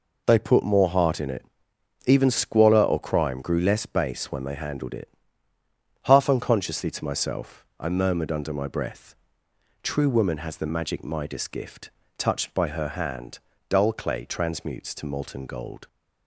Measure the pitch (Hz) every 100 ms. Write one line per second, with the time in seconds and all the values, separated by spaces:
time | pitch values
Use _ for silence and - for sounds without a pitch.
0 | _ _ - 113 - 127 - 101 92 92
1 | 82 80 69 65 - _ _ _ _ _
2 | - 135 135 - - 110 110 107 - 76
3 | - 90 73 65 65 85 90 107 - 92
4 | 71 62 - 71 67 71 76 67 64 57
5 | 50 _ _ _ _ _ _ _ _ _
6 | - 139 135 131 - 110 - 78 85 -
7 | 76 71 - 53 - - _ _ 82 90
8 | 95 87 78 78 76 73 69 73 60 -
9 | - _ _ _ _ _ _ _ - -
10 | 143 117 95 78 80 - 80 82 82 80
11 | 69 80 73 73 - - - - - _
12 | _ - 113 - - - 82 78 76 82
13 | 80 64 58 - _ _ _ 98 107 -
14 | - 60 60 - 82 82 82 58 - -
15 | 73 71 69 67 65 64 57 53 - _
16 | _ _